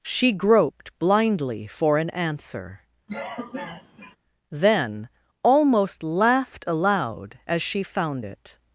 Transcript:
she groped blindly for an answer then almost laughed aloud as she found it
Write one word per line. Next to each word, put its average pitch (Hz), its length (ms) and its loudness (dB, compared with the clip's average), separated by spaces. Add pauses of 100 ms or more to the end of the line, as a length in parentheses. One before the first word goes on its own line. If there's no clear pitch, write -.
she - 280 0
groped 196 640 2
blindly 165 680 0
for 151 320 0
an 160 100 -2
answer 143 720 -8 (1700)
then 147 580 0 (340)
almost 247 640 4
laughed 220 640 0
aloud 160 800 -2
as 165 140 -2
she - 200 -2
found 147 440 -4
it - 340 -14 (180)